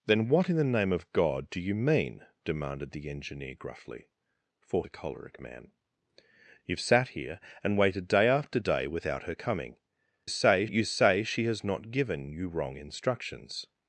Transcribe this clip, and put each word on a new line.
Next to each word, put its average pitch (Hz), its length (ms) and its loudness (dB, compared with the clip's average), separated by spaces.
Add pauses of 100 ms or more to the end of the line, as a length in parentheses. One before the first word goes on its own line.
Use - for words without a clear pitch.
"Then 110 240 4
what 175 200 4
in 175 60 2
the 156 80 4
name 113 280 2
of 87 220 -2
God 73 360 2
do - 100 -6
you 95 160 -2
mean?" 107 500 0 (180)
demanded 71 480 -4
the 73 160 -10
engineer 69 460 -10
gruffly, 60 560 -14 (500)
for - 280 -2
a - 40 -12
choleric 67 500 -12
man. 62 320 -14 (920)
"You've - 160 -6
sat 123 280 4
here 73 300 -10 (240)
and 101 160 0
waited 95 300 2
day 104 180 6
after 135 320 2
day 73 300 0
without 76 380 -4
her 85 100 -6
coming, 71 440 -6 (480)
say 104 420 4
you 107 140 2
say 104 400 4
she 113 220 -2
has 113 180 -2
not 104 280 -4
given 92 380 -4
you 85 200 -6
wrong 71 260 -4
instructions." - 920 -6 (220)